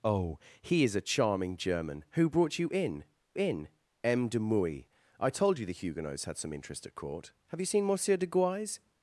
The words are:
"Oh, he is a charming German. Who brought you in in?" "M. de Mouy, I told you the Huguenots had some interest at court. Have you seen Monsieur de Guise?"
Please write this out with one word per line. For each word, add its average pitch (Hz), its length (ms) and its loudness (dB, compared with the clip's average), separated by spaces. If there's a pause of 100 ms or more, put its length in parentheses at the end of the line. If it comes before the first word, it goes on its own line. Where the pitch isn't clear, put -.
"Oh, 95 360 0 (220)
he 170 220 4
is 107 120 2
a 95 60 2
charming 95 560 0
German. 82 540 -2
Who 165 160 4
brought 156 300 2
you 170 120 -2
in 127 360 -2 (300)
in?" 127 340 -2 (320)
"M. 120 280 2
de 113 100 0
Mouy, 92 480 0 (320)
I 131 100 2
told 190 300 2
you 107 60 -4
the 87 80 -6
Huguenots 78 500 -6
had 80 140 -6
some 78 160 -8
interest 71 320 -12
at - 100 -16
court. 73 380 -10 (140)
Have 165 120 -8
you 185 60 -2
seen 202 200 2
Monsieur 196 300 2
de 185 100 -2
Guise?" 185 540 0 (220)